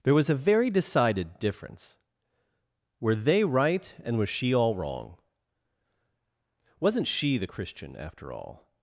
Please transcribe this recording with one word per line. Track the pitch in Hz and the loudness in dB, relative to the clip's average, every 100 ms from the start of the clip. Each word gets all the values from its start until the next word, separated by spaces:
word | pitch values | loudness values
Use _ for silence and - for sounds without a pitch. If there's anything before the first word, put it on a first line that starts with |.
There | 131 | 4
was | 147 147 | 4 4
a | |
very | 143 160 214 254 | 0 2 2 4
decided | 196 - 147 117 98 85 87 | 0 0 2 2 2 -4 -2
difference. | 107 - - - - - _ _ _ _ _ _ _ _ _ _ | -4 -2 -14 -16 -18 -20 _ _ _ _ _ _ _ _ _ _
Were | 113 | 0
they | 110 110 190 | 2 2 2
right, | 196 127 147 185 - - | 2 2 2 0 -6 -12
and | - 117 | -4 0
was | 101 | 0
she | - 127 | -2 0
all | 127 113 | 2 2
wrong? | 98 76 64 57 90 _ _ _ _ _ _ _ _ _ _ _ _ _ _ _ _ | 0 -6 -6 -12 -18 _ _ _ _ _ _ _ _ _ _ _ _ _ _ _ _
wasn't | 196 226 156 | 0 0 -2
she | - 147 127 | 0 0 0
the | |
Christian | 92 - 92 - 71 62 | -2 -6 -10 -10 -14 -12
after | 73 - 71 | -12 -12 -12
all? | 57 50 - _ _ | -12 -12 -18 _ _